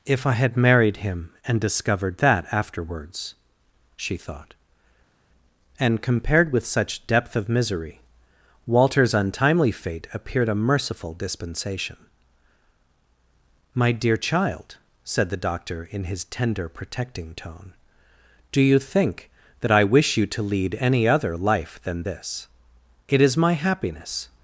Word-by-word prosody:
If 135 -1 0
I 135 - +3
had 125 0 +1
married 120 -4 +6
him 90 -5 -7 0.2
and 115 -4 0
discovered 100 -3 0
that - - +3
afterwards!" 85 -7 -6 0.6
she - - -5
thought. - - -15 1.2
And, 115 -4 +2
compared 145 +7 +3
with 120 -3 0
such - - -2
depth 120 +1 +1
of 110 - -2
misery, 100 - -2 0.6
Walter's 125 +1 +4
untimely 125 - +3
fate 85 -4 -9
appeared 120 -3 -2
a 105 - 0
merciful 120 - -1
dispensation. 90 +1 -6 1.8
"My 120 -1 +3
dear 115 -1 +1
child," - - -2 0.3
said - - 0
the - - -5
doctor 85 -1 -6
in 100 +3 -8
his 90 0 -6
tender 105 -5 -3
protecting 90 -1 -9
tone," 90 +3 -15 0.8
do 140 - +3
you 135 0 +6
think 140 +9 -1 0.3
that 120 - -1
I 105 -1 +7
wish 140 +5 +4
you 110 - +3
to 110 - -5
lead 100 -2 -2
any 125 -3 +2
other 120 - +2
life 105 +4 -1
than 85 -2 -5
this 65 -6 -7 0.6
It 140 - +3
is 140 -1 +6
my 170 +1 +4
happiness 90 - -3
110 Hz, 135 wpm, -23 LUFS, 90-125 Hz, 1.8 s, I